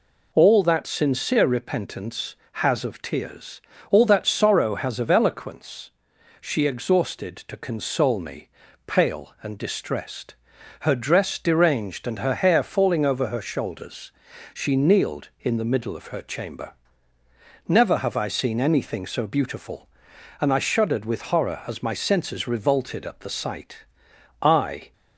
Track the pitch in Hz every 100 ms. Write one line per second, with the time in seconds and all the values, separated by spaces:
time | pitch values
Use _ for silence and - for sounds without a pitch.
0 | _ _ _ - 180 220 170 165 - -
1 | 147 127 - 254 156 123 - 135 101 -
2 | 107 - - - _ - 143 120 117 -
3 | - 143 85 - - - _ - - 202
4 | 220 202 - - 214 190 113 95 135 117
5 | 117 185 208 - - - - - - _
6 | _ _ _ _ - - 147 123 - 185
7 | - - 92 90 - - - 113 - -
8 | 143 107 80 69 - _ - _ - -
9 | 143 76 73 _ 107 104 113 - - 120
10 | - - - - _ _ - - 156 131
11 | 117 175 196 - 170 165 170 127 101 -
12 | 127 113 127 123 185 160 123 - 190 170
13 | 143 131 117 117 - - 107 82 - -
14 | - _ _ - - - - 135 151 202
15 | 110 73 - _ 127 117 113 127 113 78
16 | - 98 - - 92 73 - _ _ _
17 | _ _ _ _ - - - 190 220 143
18 | 127 117 107 - 120 113 139 156 - 104
19 | 92 - 107 139 131 - - 82 _ _
20 | _ - - - 143 135 - - 202 120
21 | 107 117 - 175 110 78 - 110 117 104
22 | - 196 - 98 - 120 120 139 - 98
23 | 85 - - - 131 87 - - - _
24 | _ _ _ _ 151 160 87 71 - _
25 | _